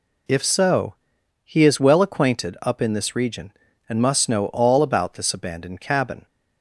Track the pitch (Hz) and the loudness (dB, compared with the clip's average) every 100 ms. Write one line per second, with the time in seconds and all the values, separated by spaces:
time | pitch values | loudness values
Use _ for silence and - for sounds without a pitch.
0 | _ _ - 135 - - 185 131 95 _ | _ _ -2 -2 0 0 2 2 -2 _
1 | _ _ _ _ _ 160 151 135 135 160 | _ _ _ _ _ 4 4 6 4 6
2 | 196 - 135 120 87 95 123 120 117 107 | 2 0 0 0 -6 -6 -6 -2 -2 -2
3 | - 123 123 - 95 _ _ _ _ 113 | -4 -4 -4 -6 -16 _ _ _ _ 0
4 | 123 143 - 110 104 - 120 131 147 110 | 0 0 -2 -2 -2 0 2 2 2 0
5 | 90 - - 95 92 85 87 90 - 139 | -2 -6 -8 -6 -10 -10 -12 -14 -4 -4
6 | 123 - _ _ _ _ | -4 -10 _ _ _ _